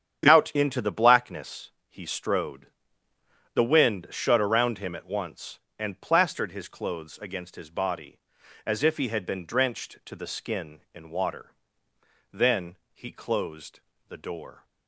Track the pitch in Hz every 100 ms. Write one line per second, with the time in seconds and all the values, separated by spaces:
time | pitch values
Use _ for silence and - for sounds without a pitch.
0 | _ _ 139 160 - 143 143 131 101 87
1 | 117 120 - 82 - - - _ _ -
2 | 85 - - 98 80 69 - _ _ _
3 | _ _ _ _ _ - 120 156 131 98
4 | - - - 117 101 113 123 98 92 87
5 | 95 101 87 - - - _ - 107 92
6 | - 165 165 - 101 95 - - 101 85
7 | 80 - 101 92 90 - 80 85 95 85
8 | 73 _ _ _ - - - 107 147 156
9 | 123 110 92 95 85 123 131 113 - -
10 | - 92 87 - - 104 80 78 _ 85
11 | 80 85 90 76 - _ _ _ _ _
12 | _ _ _ 95 123 107 87 92 _ _
13 | 123 - - 110 90 78 - _ _ _
14 | _ 85 90 85 69 69 _ _